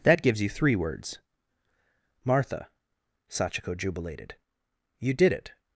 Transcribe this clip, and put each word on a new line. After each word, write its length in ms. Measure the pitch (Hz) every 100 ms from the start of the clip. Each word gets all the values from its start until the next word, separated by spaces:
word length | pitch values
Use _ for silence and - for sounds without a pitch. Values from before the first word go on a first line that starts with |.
"That 200 | - 160
gives 180 | 135 110
you 80 | 101
three 260 | - 151
words, 440 | 107 80 55 - - _ _ _ _ _ _ _ _ _ _
Martha!" 480 | 127 135 - 87 - _ _ _ _ _ _
Sachiko 460 | - 90 - -
jubilated. 600 | 90 95 85 85 73 52 - _ _ _ _ _ _
"You 160 | 120
did 180 | 131 180
it." 200 | 87 - _ _